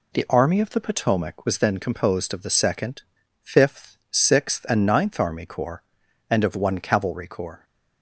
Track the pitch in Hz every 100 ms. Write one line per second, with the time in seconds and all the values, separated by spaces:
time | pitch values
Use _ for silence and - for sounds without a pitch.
0 | _ 131 - 123 139 190 214 233 - -
1 | - 95 82 - - - 110 92 - 117
2 | 110 92 - 95 95 - 98 - 113 -
3 | _ _ _ _ - 147 139 - - _
4 | _ - - 143 - - - 110 101 117
5 | 208 - 85 80 87 - 76 85 _ _
6 | _ _ _ 113 101 95 98 95 - 104
7 | 95 82 85 - 87 80 _ _ _ _